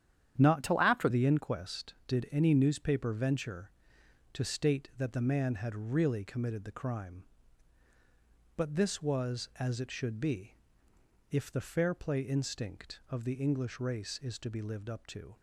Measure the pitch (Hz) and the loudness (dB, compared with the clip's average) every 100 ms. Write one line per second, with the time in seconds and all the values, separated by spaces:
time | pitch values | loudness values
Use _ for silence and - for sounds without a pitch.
0 | _ _ _ - 143 156 - 180 190 240 | _ _ _ 6 6 6 0 4 4 4
1 | 135 120 131 151 - 110 95 - - - | 2 4 4 4 0 -6 -6 -10 -12 -18
2 | - 127 - 147 160 143 139 147 - 135 | -2 -2 0 2 6 6 6 2 0 0
3 | 120 107 131 139 - 90 98 _ _ - | 0 -2 0 0 -2 -10 -14 _ _ -20
4 | - _ _ - 127 - 151 139 - - | -20 _ _ -6 -4 2 2 2 -2 -6
5 | 131 127 120 143 131 110 117 107 110 143 | -4 0 2 2 0 -2 -4 -6 -2 2
6 | 160 113 98 120 120 110 101 - 131 113 | 2 0 -4 -4 -2 -4 -8 -6 -4 -4
7 | 95 90 - _ - _ _ _ _ _ | -8 -14 -18 _ -20 _ _ _ _ _
8 | _ _ _ _ _ - 156 151 202 - | _ _ _ _ _ -6 -2 0 0 0
9 | 147 131 123 120 - - 127 120 131 - | 0 0 0 -4 -8 -4 -2 -2 -4 -4
10 | 123 110 151 104 101 _ _ _ _ _ | -4 -2 -2 -2 -6 _ _ _ _ _
11 | _ _ _ 143 - 131 - 165 170 175 | _ _ _ -2 0 -6 -2 0 0 0
12 | - 139 127 139 127 - 104 87 - - | -2 -2 0 0 0 -6 -8 -8 -16 -18
13 | - 127 117 131 139 135 123 - 123 117 | -8 -4 -4 0 0 0 -2 -4 -4 -4
14 | 98 - 131 - 120 110 107 107 104 113 | -6 -8 -8 -6 -6 -6 -4 -6 -6 -10
15 | - 104 76 107 | -10 -14 -14 -18